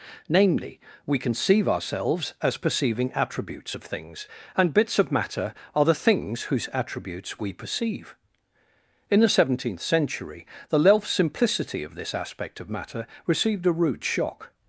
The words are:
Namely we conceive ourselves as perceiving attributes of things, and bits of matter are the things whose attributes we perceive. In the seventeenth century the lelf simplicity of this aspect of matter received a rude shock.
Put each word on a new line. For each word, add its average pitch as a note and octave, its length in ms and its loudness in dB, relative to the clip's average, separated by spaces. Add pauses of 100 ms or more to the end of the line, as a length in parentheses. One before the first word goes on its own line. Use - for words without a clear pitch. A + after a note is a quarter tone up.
(280)
Namely F3 500 2 (260)
we C#3+ 140 0
conceive D#3+ 480 2
ourselves G#2+ 760 -2
as A2+ 160 0
perceiving B2+ 560 0
attributes - 640 -6
of - 100 -10
things, E2 440 -10 (280)
and F3 180 2
bits A3 240 2
of F#3 140 2
matter G#2 420 -2 (220)
are D3 100 4
the D#3+ 80 4
things A#2 500 0
whose - 280 -2
attributes - 680 -6
we G2+ 120 -4
perceive. D#3+ 640 -6 (960)
In G3+ 120 6
the A3 80 6
seventeenth B2+ 520 2
century F#2+ 640 -2 (240)
the D#3 80 2
lelf G3+ 280 6
simplicity - 800 0
of D2+ 120 -12
this F2 180 -8
aspect F2+ 460 -8
of F2 100 -10
matter G#2+ 380 -8 (180)
received F3+ 400 0
a F3 60 4
rude E3 320 0
shock. - 480 -4 (160)